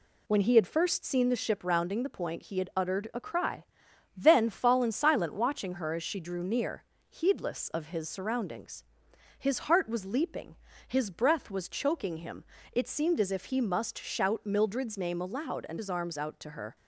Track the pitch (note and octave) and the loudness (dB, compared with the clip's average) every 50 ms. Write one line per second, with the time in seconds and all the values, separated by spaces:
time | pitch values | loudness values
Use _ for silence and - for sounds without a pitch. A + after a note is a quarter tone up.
0 | _ _ _ _ _ _ G#3 G#3 G3 G#3+ B3 A3+ F#3 - - D#4 F4+ F4 - - | _ _ _ _ _ _ 2 4 4 8 6 6 6 6 2 2 2 2 0 -4
1 | - - - B3+ B3 B3 B3 - - - G#3 - - F3+ F3 E3+ E3+ F3 G3 A#3 | -4 0 0 2 2 2 2 0 0 -2 -2 0 0 0 2 2 2 0 -2 -4
2 | B3+ C#4 - - F3 E3 E3+ - - - G3+ F#3 F#3 - _ F#3+ F#3 F3 F#3 G3 | -4 -4 -4 -4 -4 -4 -4 -6 -10 -4 -4 -4 -4 -2 _ -2 -2 0 -2 -2
3 | G3 A3 - B3 - - - F4 F4 - - - - _ _ _ _ _ - _ | -4 -6 -10 -10 -8 -4 -4 -2 -2 -2 -6 -8 -14 _ _ _ _ _ -20 _
4 | _ _ _ F#3 F#3 D4 E4 A#3+ A3 A#3 - - - B3 B3+ B3+ B3 A3+ G#3+ - | _ _ _ 4 6 8 8 8 4 2 -2 2 4 4 4 6 2 0 0 2
5 | - D#4 D#4 A3+ F3 D3+ D3 F3 A3+ C4+ C#4+ - - F#3 F3+ E3+ E3+ D#3 D#3+ E3+ | 2 4 4 4 0 -2 0 0 0 0 0 -2 -6 -6 -6 -4 -4 -4 -4 -4
6 | E3 - - G3 D#3 F3 F3 F3 F3 F#3 A3 B3+ G3+ C#3 D2 - _ _ _ _ | -4 -6 -8 -6 -6 -4 -4 -4 -2 0 0 0 0 -2 -4 -8 _ _ _ _
7 | _ _ - - - F#4 F#4 G#3+ C3 - - - - - - E3+ D#3 D3+ E3+ E3 | _ _ -8 0 2 2 2 2 0 -4 -4 -4 -8 -4 -4 -4 -4 -4 -6 -6
8 | D3+ - - - F#3+ G#3 A#3 B3 G#3+ D3 A2+ A#2 F2+ - - - _ _ _ _ | -6 -6 -8 -6 -4 -2 -2 -2 -2 -4 -8 -10 -12 -14 -16 -18 _ _ _ _
9 | _ _ - _ - - - _ - C4+ C4 - - - E4 F#4+ - - A3+ A3 | _ _ -20 _ -20 -20 -20 _ 0 0 0 0 2 4 4 4 4 0 -4 -4
10 | F#3 F#3+ G3+ C4 E4 - - - - - D#3 - - - - - - _ - C4 | -4 -2 0 0 0 -2 -4 -12 -12 -12 -20 -20 -20 -20 -20 -20 -12 _ 0 0
11 | A#3+ G3+ E3 - A3+ C#4+ E4 C#4 - - F#3 F#3+ F3 - - - - C#4+ E4 - | 0 0 -2 0 2 2 2 2 -2 -6 -6 -6 -6 -6 -8 0 0 0 0 0
12 | - F3+ E3 D#3+ E3+ C3+ F2+ F#2 - - - - - - - A#3+ B3 - - - | -2 -4 -4 -6 -8 -10 -10 -12 -14 -18 -20 -20 -20 -4 -2 -2 -2 -2 -2 0
13 | D4+ E4+ F4 A#3+ G3+ F3 F#3+ F#3 - - C4 C4 B3 G3 F#3 G3 F#3+ - - - | 2 2 2 2 2 0 0 -4 -2 -2 -2 0 0 2 0 0 -2 -2 -8 -10
14 | - - - - G3+ G3 A3 - _ G#3 G3 G#3 G#3+ G#3 F#3+ B3+ C4+ A3+ G#3 G3+ | -10 -6 0 0 2 2 2 0 _ 0 2 2 2 2 2 -4 -4 -4 -4 -4
15 | F3+ F3 F3 F3 F3 F#3 G3+ C#4 E4 C4+ - B2 - - E3 F3+ G#3 F#3 F3+ F3 | -2 -2 -2 -2 -4 -4 -4 -6 -4 -4 -6 -6 -6 -6 -6 -6 -4 -2 -2 -2
16 | F3 F3 E3 D3 D3 D#3 - _ - D3+ D3+ D3+ G#2 A2 - _ _ | -2 -4 -4 -4 -6 -6 -6 _ -14 -12 -10 -8 -10 -10 -10 _ _